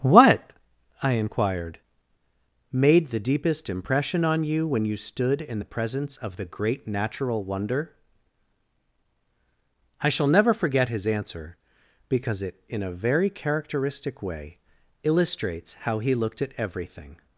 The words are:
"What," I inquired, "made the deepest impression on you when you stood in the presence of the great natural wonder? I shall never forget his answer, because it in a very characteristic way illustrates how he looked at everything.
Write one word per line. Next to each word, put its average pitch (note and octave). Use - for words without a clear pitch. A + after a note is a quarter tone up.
"What," D#3+
I C3+
inquired, G2
"made C#3+
the A2+
deepest C#3+
impression C#3
on D#3+
you D#3
when B2
you G#2+
stood C3+
in A#2+
the G2
presence B2+
of F#2+
the G2+
great G#2+
natural A2
wonder? G#2
I D3
shall C#3+
never G#3+
forget C3
his G#2+
answer, E2+
because A#2+
it F#2
in A2+
a F#2
very B2+
characteristic D3
way D#2
illustrates D3+
how A2+
he B2+
looked A2+
at C3+
everything. E2+